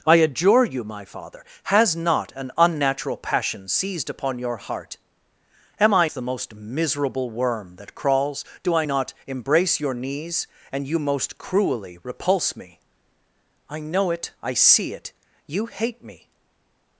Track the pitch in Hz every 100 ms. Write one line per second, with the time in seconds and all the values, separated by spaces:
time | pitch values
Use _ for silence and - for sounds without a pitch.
0 | - 165 156 123 180 240 226 131 107 104
1 | 101 98 82 - - - - 202 220 165
2 | 170 139 95 135 131 - 170 156 139 135
3 | 143 117 - 135 - 104 95 - 196 175
4 | - - 135 123 123 117 - 110 82 -
5 | _ _ _ _ _ _ _ _ 220 196
6 | 165 139 123 127 - 104 107 139 160 143
7 | 139 120 127 113 127 113 92 90 101 -
8 | 139 135 143 139 - - 180 165 151 139
9 | 131 - - 131 117 156 180 - 143 123
10 | 131 143 165 165 - _ - 139 139 160
11 | 143 143 - - - 190 190 120 95 87
12 | 123 - - 190 - 113 90 - _ _
13 | _ _ _ _ _ _ - 156 151 180
14 | 190 170 - _ 123 123 - - 165 95
15 | - _ _ _ - 165 226 - 233 -
16 | 113 87 _ _ _ _ _ _ _